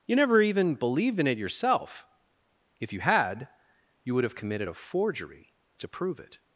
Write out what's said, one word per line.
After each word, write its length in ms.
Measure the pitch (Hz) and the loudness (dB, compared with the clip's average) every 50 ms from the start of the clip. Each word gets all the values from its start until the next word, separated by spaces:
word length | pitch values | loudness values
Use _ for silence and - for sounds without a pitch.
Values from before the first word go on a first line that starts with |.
| _ | _
You 80 | - 233 | 2 4
never 260 | 269 294 247 233 214 | 4 4 6 6 6
even 340 | 214 214 196 202 185 175 147 | 6 4 4 2 2 2 2
believed 440 | 117 123 120 123 156 220 262 226 185 | 0 0 0 2 2 0 0 0 2
in 80 | 151 | 2
it 100 | 139 123 | 2 0
yourself. 680 | 107 104 92 - - - 254 247 - - - - - - _ _ _ _ _ _ _ _ _ _ _ _ _ _ _ | 0 -2 -4 -4 -2 2 2 2 0 0 -6 -16 -20 -20 _ _ _ _ _ _ _ _ _ _ _ _ _ _ _
If 120 | 117 107 | -8 -6
you 80 | - 95 | -6 -2
had, 480 | 110 170 214 196 123 92 98 113 135 - _ _ _ _ _ _ _ _ _ _ _ | 2 2 4 4 2 0 -4 -8 -12 -16 _ _ _ _ _ _ _ _ _ _ _
you 120 | 123 123 | -2 0
would 80 | 127 120 | 0 0
have 120 | 110 - | 0 -4
committed 340 | - 107 104 104 104 104 | -6 -6 -4 -4 -4 -4
a 60 | 87 80 | -6 -6
forgery 840 | - - - - 180 202 220 160 110 - 73 69 76 - _ _ _ _ _ _ | -10 -14 -6 -2 -2 -2 -2 -2 -6 -10 -12 -14 -20 -20 _ _ _ _ _ _
to 100 | _ - | _ -14
prove 360 | - - - 175 185 156 - | -14 -8 -6 -6 -6 -6 -8
it." 200 | - - - _ _ _ _ | -14 -20 -20 _ _ _ _